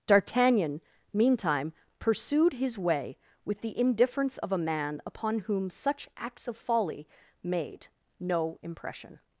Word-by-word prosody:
D'Artagnan, 200 Hz, -6 st, +5 dB, 0.3 s
meantime, 185 Hz, -, +3 dB, 0.3 s
pursued 295 Hz, +9 st, +3 dB
his 255 Hz, -2 st, -2 dB
way 160 Hz, -8 st, -1 dB, 0.3 s
with 205 Hz, 0 st, -3 dB
the 225 Hz, -2 st, -6 dB
indifference 255 Hz, +2 st, +3 dB
of -, -, -5 dB
a 190 Hz, -, +2 dB
man 155 Hz, -3 st, -2 dB
upon 220 Hz, 0 st, -2 dB
whom 195 Hz, -2 st, -2 dB
such 280 Hz, +10 st, -1 dB
acts 245 Hz, +1 st, -6 dB
of 235 Hz, -2 st, -5 dB
folly 210 Hz, -12 st, -1 dB, 0.4 s
made 175 Hz, -3 st, -4 dB, 0.3 s
no 170 Hz, -3 st, -1 dB
impression. 170 Hz, 0 st, -10 dB
205 Hz, 130 wpm, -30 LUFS, 165-245 Hz, 0.4 s, D'Artagnan